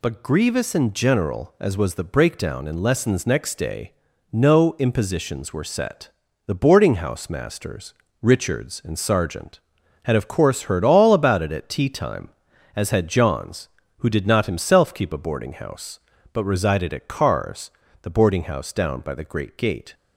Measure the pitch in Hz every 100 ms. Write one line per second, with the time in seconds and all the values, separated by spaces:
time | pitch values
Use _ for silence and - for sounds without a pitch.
0 | 120 110 - 160 240 247 233 175 120 98
1 | 131 120 76 57 - _ 104 98 98 -
2 | 85 135 170 - 82 64 76 80 107 127
3 | 120 92 117 143 - - 65 50 - _
4 | _ _ _ 110 139 156 165 - 127 123
5 | 98 85 - 69 69 80 73 - 57 -
6 | - _ _ _ - 92 139 190 196 98
7 | 80 58 - 76 57 - - - - _
8 | _ _ 110 127 - 62 58 - - 80
9 | - 95 82 - - - _ _ _ _
10 | - 110 - - 147 127 - 92 113 185
11 | 226 196 143 98 80 76 _ - 135 -
12 | 65 50 50 _ _ _ _ - 104 101
13 | 82 120 113 64 50 90 - _ _ _
14 | 120 107 95 110 101 85 - 92 - -
15 | 90 76 80 71 62 - 50 - - -
16 | _ _ _ 117 98 95 101 98 87 69
17 | - - 147 73 - - - _ _ _
18 | - 110 110 95 82 71 71 - 82 64
19 | 73 67 80 80 69 - 117 67 - -
20 | _